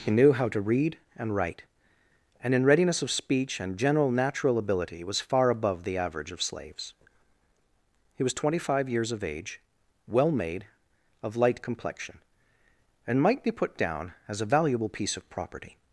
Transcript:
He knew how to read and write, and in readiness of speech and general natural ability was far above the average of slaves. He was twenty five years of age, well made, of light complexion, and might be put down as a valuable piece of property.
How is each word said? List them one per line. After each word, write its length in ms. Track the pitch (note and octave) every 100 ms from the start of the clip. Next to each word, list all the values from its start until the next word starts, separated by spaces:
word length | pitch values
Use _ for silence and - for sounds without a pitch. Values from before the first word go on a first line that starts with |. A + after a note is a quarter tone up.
He 80 | -
knew 220 | A2 C#3+
how 160 | B2+ B2
to 120 | G#2+
read 360 | G2+ B2 D#3+ - _
and 200 | - A2+ G2+
write, 280 | F2 - - _ _ _ _ _ _ _
and 120 | B2
in 100 | B2+
readiness 380 | C3 D3+ F3+ E3
of 80 | C3
speech 500 | - - C3+ C3 -
and 160 | F#2 F#2+
general 340 | C3+ D3+ C#3
natural 460 | A#2+ C3+ - C#3+ A#2
ability 480 | G#2 F#2+ E2+ E2+
was 160 | E2+ G#2
far 300 | - C3 B2+
above 340 | A#2 A2 F2
the 140 | F2 F#2
average 340 | F2+ D#2 D2+
of 100 | F2
slaves. 520 | - D2+ D2+ - - _ _ _ _ _ _ _ _ _ _ _ _
He 80 | -
was 100 | C3
twenty 240 | - D3+ E3
five 320 | - C#3 C3+
years 240 | A#2 A2+
of 100 | A2+
age, 380 | F#2 D2+ G2+ - _ _ _ _ -
well 240 | A2 D#3
made, 340 | C3+ E2 F2+ - _ _ _ _ _
of 140 | A2+ A#2
light 240 | A#2+ A#2
complexion, 580 | - A#2 E2 - - F2 _ _ _ _ _ _ _ _ -
and 140 | B2+
might 240 | E3+ C#4
be 60 | A#3+
put 260 | - - -
down 380 | F2+ D2+ F2+ - -
as 120 | G#2
a 80 | G#2+
valuable 400 | C#3+ E3 A#2+ A2
piece 280 | - G#2 -
of 120 | _
property. 500 | - E2+ - - _ _